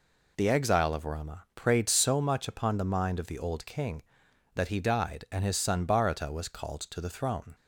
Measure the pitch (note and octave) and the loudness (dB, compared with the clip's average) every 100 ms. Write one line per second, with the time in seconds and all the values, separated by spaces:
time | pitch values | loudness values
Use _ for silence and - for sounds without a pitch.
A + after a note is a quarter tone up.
0 | _ _ _ - G2+ C#3 B2+ F2+ D#2+ D#2 | _ _ _ 0 2 4 4 4 4 0
1 | D2+ D2+ D2+ D#2 - - A#2+ A#2+ A2 - | -4 -6 -6 -10 -16 -2 4 4 4 2
2 | - C#3 C#3+ C3+ - - A2 G#2 F#2 F#2+ | 4 2 2 0 -4 -2 0 2 2 2
3 | F#2 F2+ E2 D2+ E2+ E2 - - C3 D#2 | 2 0 -4 -6 -4 -4 -6 -6 -6 -6
4 | _ _ _ _ _ - F2+ G2+ G2+ A#2 | _ _ _ _ _ -4 0 0 2 0
5 | F2+ D2+ - F#2+ G2 F#2+ - F2+ E2+ A2 | -2 -6 -6 -2 0 0 0 0 2 2
6 | G#2+ D#2 C#2+ D#2 E2+ - D2 D2 - - | 2 0 -4 -6 -8 -8 -8 -8 -8 -6
7 | F2 - C3+ F#2 - D#2+ | -6 -4 -2 -2 -6 -20